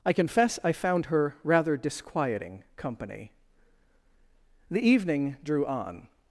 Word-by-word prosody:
I 180 Hz, -, +3 dB
confess 225 Hz, +7 st, +3 dB
I 170 Hz, -, +3 dB
found 175 Hz, 0 st, 0 dB
her 150 Hz, -3 st, +1 dB
rather 160 Hz, -1 st, +3 dB
disquieting 125 Hz, -, -5 dB
company. -, -, -10 dB, 1.4 s
The 200 Hz, +5 st, -1 dB
evening 165 Hz, -, +3 dB
drew 150 Hz, -1 st, 0 dB
on. 125 Hz, -10 st, -7 dB
155 Hz, 115 wpm, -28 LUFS, 140-180 Hz, 1.4 s, I